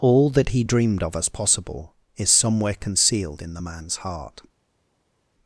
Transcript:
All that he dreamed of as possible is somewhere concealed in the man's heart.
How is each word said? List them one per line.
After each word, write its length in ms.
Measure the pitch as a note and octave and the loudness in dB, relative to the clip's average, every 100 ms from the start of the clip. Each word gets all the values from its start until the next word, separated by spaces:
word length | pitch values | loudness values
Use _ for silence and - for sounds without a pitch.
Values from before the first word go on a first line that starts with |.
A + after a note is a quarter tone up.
All 300 | B2+ B2+ D3 | 6 6 6
that 180 | C3+ B2+ | 4 2
he 140 | B2 | 0
dreamed 420 | A2+ A#2+ A#2 G2 | 2 2 2 0
of 100 | E2 | -2
as 140 | E2 - | -4 -6
possible 680 | - G#2 - F2 D2+ E2 _ _ - | -4 0 0 -2 -12 -14 _ _ -4
is 140 | G2+ | 2
somewhere 460 | - A#2 A2 G#2 G2 | 2 4 2 0 -2
concealed 680 | - F#2+ - A2 F2 D2 | -4 0 0 0 -4 -10
in 120 | E2+ | -12
the 60 | E2+ | -10
man's 380 | F2 E2 D#2+ - | -10 -12 -10 -8
heart. 460 | F#2+ E2 C2 - _ _ _ _ _ _ _ _ _ _ | -8 -10 -12 -18 _ _ _ _ _ _ _ _ _ _